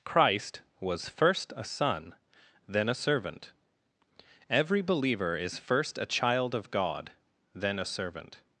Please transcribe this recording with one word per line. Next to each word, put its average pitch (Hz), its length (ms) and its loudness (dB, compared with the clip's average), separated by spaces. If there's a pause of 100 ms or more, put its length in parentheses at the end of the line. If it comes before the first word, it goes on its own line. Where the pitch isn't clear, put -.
Christ 117 580 2 (180)
was 90 300 -2
first - 460 2
a 120 80 -8
son, 85 520 -2 (520)
then 104 220 2
a 123 60 0
servant. 101 560 -2 (1000)
Every 156 320 2
believer 127 560 0
is 90 200 -4
first - 400 0
a - 80 -4
child 123 480 0
of 113 180 -6
God, 85 400 -2 (440)
then 101 240 -2
a 92 60 -4
servant. - 560 -8 (180)